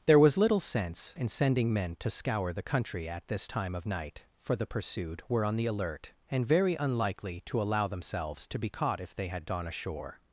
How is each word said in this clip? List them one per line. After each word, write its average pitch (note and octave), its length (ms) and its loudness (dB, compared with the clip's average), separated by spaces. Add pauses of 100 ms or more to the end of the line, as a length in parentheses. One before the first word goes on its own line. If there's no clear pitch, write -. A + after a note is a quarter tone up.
There D#3 120 10
was D3 160 10
little G#3 240 4
sense - 560 -2
in C3 120 -2
sending B2+ 440 2
men F#2 280 0
to - 100 -2
scour G2+ 440 -2
the F#2 100 -6
country F#2+ 440 -4
at E2+ 200 -8
this - 200 -2
time F#2 300 -4
of F2 100 -6
night, F2 400 -6 (140)
for - 160 -2
the G#2+ 100 -2
pursued E2+ 640 -6
were A2+ 180 0
on G#2+ 120 0
the A#2 100 0
alert, F#2+ 460 -4 (180)
and C3 160 0
very F3 300 4
unlikely G#2+ 720 -2
to A#2 140 0
allow G#2 280 0
themselves F2 580 -6
to A#2 120 -6
be G#2+ 100 -4
caught A#2 320 -2
if F2+ 120 -10
they F#2+ 140 -4
had F2+ 180 -6
gone F2 220 -4
ashore. D2+ 540 -8 (120)